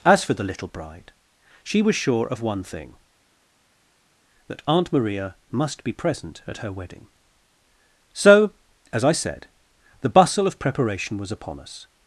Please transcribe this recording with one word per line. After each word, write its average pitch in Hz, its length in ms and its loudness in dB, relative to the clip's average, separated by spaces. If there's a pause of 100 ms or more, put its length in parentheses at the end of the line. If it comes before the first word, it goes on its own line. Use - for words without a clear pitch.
As 196 180 6
for 143 100 -2
the 107 100 -4
little 95 240 -8
bride, 80 440 -16 (520)
she - 180 0
was 208 140 2
sure 117 320 0
of 117 140 -8
one 104 220 -4
thing, 80 320 -14 (1500)
that" - 200 -14
Aunt 170 260 0
Maria" 101 440 -2 (140)
must 120 320 -4
be 110 100 -6
present - 540 -6
at - 120 -10
her 104 140 -10
wedding. 95 340 -14 (1040)
So, 208 400 8 (400)
as 113 120 0
I 147 80 4
said, - 340 -6 (560)
the - 80 0
bustle 190 360 4
of 180 120 -4
preparation 110 580 -2
was 101 160 -8
upon 73 280 -12
us. - 280 -20 (180)